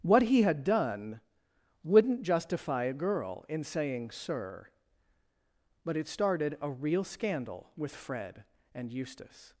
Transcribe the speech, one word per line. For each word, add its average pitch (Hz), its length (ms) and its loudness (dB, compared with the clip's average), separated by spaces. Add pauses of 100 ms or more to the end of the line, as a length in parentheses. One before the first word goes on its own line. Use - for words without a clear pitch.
What 214 220 8
he 240 180 6
had 160 220 4
done 110 580 -2 (640)
wouldn't 220 400 6
Justify 165 640 0
a 131 80 -2
Girl 143 560 -4
in 156 140 -4
saying, 135 480 -4
"Sir!" 98 580 -8 (1120)
but 160 140 -4
it 156 100 -4
started 156 540 0
a 147 80 -4
Real 151 340 -2
Scandal 131 720 -6
with 151 200 -6
Fred 107 500 -10 (280)
and 123 180 -8
Eustace. 123 580 -12 (100)